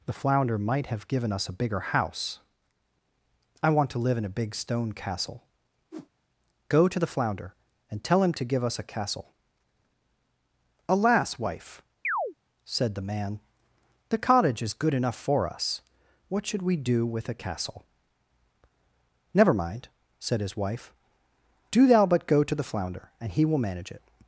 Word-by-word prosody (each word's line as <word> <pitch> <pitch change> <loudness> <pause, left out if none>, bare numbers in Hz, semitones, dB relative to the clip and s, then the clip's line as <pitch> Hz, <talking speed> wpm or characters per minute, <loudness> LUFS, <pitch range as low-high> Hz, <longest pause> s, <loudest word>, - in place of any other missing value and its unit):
The - - -5
flounder 140 -5 +2
might 120 +7 -1
have 110 -3 -6
given 120 -5 -1
us 95 -1 -2
a 95 - -9
bigger 105 0 -2
house. - - -2 1.2
I 155 - +5
want 150 -3 +4
to - - -4
live 125 +1 +1
in 110 - -3
a 100 +3 -7
big 115 -1 -4
stone 120 -3 -3
castle. - - -6 1.2
Go 165 +5 +6
to 185 0 -3
the 165 - +1
flounder, 105 -8 -4 0.4
and 105 0 -8
tell 175 +3 +5
him 180 -2 +4
to 140 - -4
give 130 0 -1
us 120 0 -1
a - - -6
castle." 105 -3 -6 1.5
"Alas, 225 +6 +4
wife!" - - -7 0.8
said 120 -6 -1
the 100 0 -7
man; 105 0 -5 0.7
"the 225 - 0
cottage 225 - +4
is 110 -2 -2
good 155 -1 0
enough 125 -2 0
for 135 -9 +1
us; - - -3 0.5
what 200 +2 -3
should 210 -3 -3
we 180 0 +1
do 125 -4 +1
with 115 -1 -5
a - - -3
castle?" - - -7 1.5
"Never - - +8
mind," 95 +9 -5 0.3
said 120 -3 -1
his 100 +1 -5
wife; 105 +3 -5 0.8
"do 255 +5 +9
thou 220 -5 +8
but 175 -2 +2
go 145 -1 +6
to 150 - -2
the 145 -5 -4
flounder, 90 -3 -6
and 115 -3 -7
he 155 +1 +4
will 155 -1 +2
manage 95 -6 -4
it." - - -18
120 Hz, 165 wpm, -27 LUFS, 105-155 Hz, 1.5 s, do